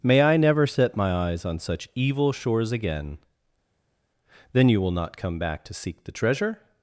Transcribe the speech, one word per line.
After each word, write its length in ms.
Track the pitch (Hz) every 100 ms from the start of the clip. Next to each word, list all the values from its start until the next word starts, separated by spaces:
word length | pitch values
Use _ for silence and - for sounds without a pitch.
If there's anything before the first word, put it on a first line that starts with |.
"May 180 | 127 131
I 160 | 147 160
never 280 | 151 151 147
set 280 | - 123
my 160 | 107 95
eyes 340 | 90 87 85
on 140 | 90 82
such 300 | - 85 -
evil 360 | 127 131 139 143
shores 400 | 135 123 113 113
again." 480 | 120 104 76 73 73 _ _ _ _ _ _ _ _ _ _ _ - _
"Then 160 | 127 131
you 120 | 107
will 100 | 92
not 260 | 87 82 -
come 200 | 92 82
back 260 | 85 78 -
to 80 |
seek 300 | - - -
the 80 | -
treasure?" 480 | - 110 135 208 220 _ _